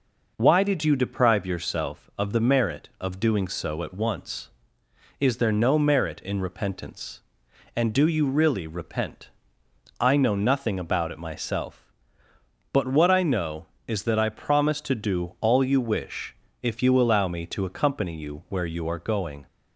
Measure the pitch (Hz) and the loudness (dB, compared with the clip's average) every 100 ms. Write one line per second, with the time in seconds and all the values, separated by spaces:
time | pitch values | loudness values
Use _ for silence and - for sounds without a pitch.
0 | _ _ _ - 123 175 196 175 156 135 | _ _ _ 2 4 6 2 0 2 2
1 | 123 - 120 107 90 87 - 85 76 73 | 0 4 4 4 0 -4 -2 -4 -4 -6
2 | _ - 101 110 117 135 98 76 - _ | _ -6 -2 2 2 2 2 -4 -14 _
3 | 92 92 113 107 92 - 78 78 80 92 | -8 0 0 0 -2 -4 -4 -4 -6 -4
4 | 113 90 - - - _ _ _ _ _ | -4 -4 -8 -14 -14 _ _ _ _ _
5 | _ _ 135 113 117 104 117 151 147 143 | _ _ 0 2 0 2 2 4 4 2
6 | 90 80 - 101 90 - 98 98 - - | 0 -6 -6 -4 -4 -4 -4 -4 -12 -12
7 | - - _ _ _ _ - - 117 113 | -16 -16 _ _ _ _ -10 -2 0 2
8 | 156 156 143 139 160 107 80 85 - 123 | 2 2 0 2 2 0 -4 -8 -6 -6
9 | 92 - - _ _ _ _ _ _ _ | -6 -8 -20 _ _ _ _ _ _ _
10 | 123 143 127 101 107 139 113 95 85 90 | 2 4 2 2 0 0 -2 -4 -2 -2
11 | 82 80 82 76 - 90 71 - _ _ | -2 -6 -8 -8 -4 -4 -6 -12 _ _
12 | _ _ _ _ _ _ _ 139 127 139 | _ _ _ _ _ _ _ 0 2 2
13 | 175 185 175 113 82 78 - _ - 110 | 4 4 2 0 -2 -6 -12 _ -6 -4
14 | - 110 110 - - 147 147 147 - 123 | 0 0 0 -4 0 2 2 -4 -4 -4
15 | 104 90 87 - 110 131 131 135 117 95 | 0 -2 -2 -2 2 2 2 0 0 -2
16 | 67 - - _ _ _ 123 - 127 127 | -4 -12 -14 _ _ _ -6 0 2 4
17 | 120 107 92 87 85 - 92 - 147 135 | 4 2 2 -2 -6 -4 -4 0 -2 0
18 | 92 80 73 73 - 95 85 85 80 85 | -4 -4 -8 -10 -6 -4 -2 -2 -4 -4
19 | - 104 85 71 73 _ _ | -2 -2 -4 -8 -16 _ _